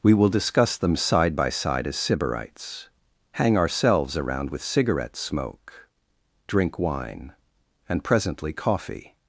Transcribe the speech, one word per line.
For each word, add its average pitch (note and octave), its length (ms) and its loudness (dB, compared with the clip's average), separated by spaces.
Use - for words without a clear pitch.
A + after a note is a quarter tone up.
We G#2+ 100 8
will G#2 160 6
discuss A2 480 2
them F2 180 2
side E2+ 400 2
by C#2 140 0
side C2 360 -4
as C#2 100 -6
sybarites, - 920 -6
hang A2+ 240 2
ourselves E2+ 600 2
around C2+ 320 -4
with C2+ 140 -8
cigarette F#2+ 520 -2
smoke, - 720 -8
drink F#2 340 0
wine, C2+ 540 -4
and F2 140 -2
presently D#2 500 0
coffee. - 600 -4